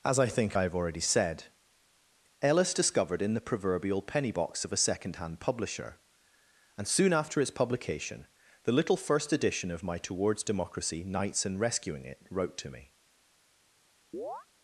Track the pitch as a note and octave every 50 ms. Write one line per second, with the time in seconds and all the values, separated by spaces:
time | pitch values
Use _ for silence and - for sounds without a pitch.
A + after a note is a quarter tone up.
0 | - C3+ C3 C3+ C3 A2 - B2 A2+ G2+ - G2 F#2 F2+ E2 F2+ F2 E2+ D#2 E2+
1 | - - - A#2 G2 E2+ D#2+ - - - _ _ _ _ _ _ _ _ _ _
2 | _ _ _ _ _ _ _ _ - C#3+ D3+ F3 F#3 - - - E3 - - A#2
3 | F#2+ - F2+ E2+ G2 G#2 A2 A#2 - - B2+ G2+ F#2+ F#2+ F#2 F2 D#2+ G2 G2 G2
4 | - - - D3+ C#3 A2+ F#2+ F2 D#2+ - - - - F2+ G2+ - - - F#2+ -
5 | - F#2+ E2 - F2 E2 E2 - - - B2 A#2 G#2 - - - A#1+ A1+ - _
6 | _ _ _ _ _ _ _ _ _ _ _ _ _ _ _ - G#2 - - -
7 | F#3+ F#3+ E3+ D#3 D3+ - - D3+ C3+ - - - B2+ A2+ B2 A#2+ - - D#2+ D2
8 | - - - A#1 C#2 _ _ _ _ - - _ _ A2 A#2+ C#3+ E3+ - F#3+ F#3
9 | - - D3 D3+ - - D#3 C#3+ - - - - - F2+ E2+ D#2+ G2 F2+ E2+ E2+
10 | - - G2 F2+ G2 G#2+ G#2+ - - - G#2+ F#2 F2 - - F#2 F2 - D#2+ E2
11 | F2 F#2+ F#2 F#2+ G2 G2+ - - - G2+ F#2+ F#2+ A2 A#2 - - - G2 D#2 C#2
12 | C2 C2 C2+ _ - - F2+ F#2 F2+ E2+ - - - D2 B1+ A#1+ C2+ - _ _
13 | _ _ _ _ _ _ _ _ _ _ _ _ _ _ _ _ _ _ _ _
14 | _ _ - F#4 A#4 D5 G5 B5 C6+ _ _ _